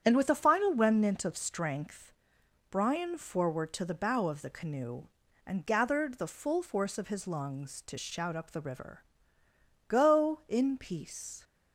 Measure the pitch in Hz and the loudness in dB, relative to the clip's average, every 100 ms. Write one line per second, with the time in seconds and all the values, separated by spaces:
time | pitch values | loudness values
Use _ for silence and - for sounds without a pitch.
0 | 226 247 269 285 302 349 403 269 220 220 | 6 6 4 4 6 6 4 4 4 6
1 | 208 196 180 - - - 165 139 151 - | 4 0 -4 -4 -8 -4 -4 -4 -8 -14
2 | - _ _ _ _ _ _ 190 220 311 | -20 _ _ _ _ _ _ 0 2 0
3 | 349 339 - 180 175 160 156 - 180 165 | -2 -6 -4 0 0 0 -4 -4 -6 -2
4 | 208 254 175 147 - - 165 143 120 120 | 0 0 0 -2 -10 -10 -8 -6 -6 -8
5 | - _ _ _ - 190 156 214 233 294 | -12 _ _ _ -6 -6 0 0 2 0
6 | 302 247 160 - 294 339 349 202 196 - | -2 -4 -8 -6 -2 -2 -2 -4 -2 -4
7 | 196 202 185 160 139 135 139 - - 131 | -6 -8 -6 -6 -6 -8 -10 -14 -12 -12
8 | - - 175 165 - 160 147 127 - - | -10 -6 -4 -6 -8 -10 -8 -10 -14 -16
9 | _ _ _ _ _ _ _ _ _ 233 | _ _ _ _ _ _ _ _ _ 4
10 | 302 302 311 311 - 233 269 262 - 170 | 6 6 4 -2 -2 0 0 -2 -6 -8
11 | - - - - - _ _ | -8 -12 -14 -16 -20 _ _